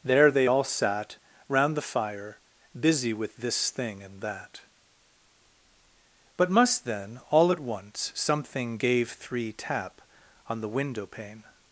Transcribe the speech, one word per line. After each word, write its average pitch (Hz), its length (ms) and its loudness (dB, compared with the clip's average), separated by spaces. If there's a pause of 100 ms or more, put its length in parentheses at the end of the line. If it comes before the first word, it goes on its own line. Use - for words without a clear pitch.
There 139 280 8
they 131 160 4
all 131 180 4
sat 104 540 -2 (300)
round 139 280 2
the 147 60 -4
fire, 104 580 -6 (380)
busy 127 360 2
with 107 240 -6
this 117 320 -2
thing 107 320 -6
and 98 200 -16
that. 101 400 -10 (1800)
But 180 120 2
must 240 360 4
then, 107 340 -6 (120)
all 165 200 6
at 170 80 0
once 104 560 -8
something 127 600 -2
gave 123 360 0
three 117 400 -8
tap 104 500 -8 (460)
on 113 140 -6
the 107 80 -6
window 120 360 -4
pane. 107 400 -16 (260)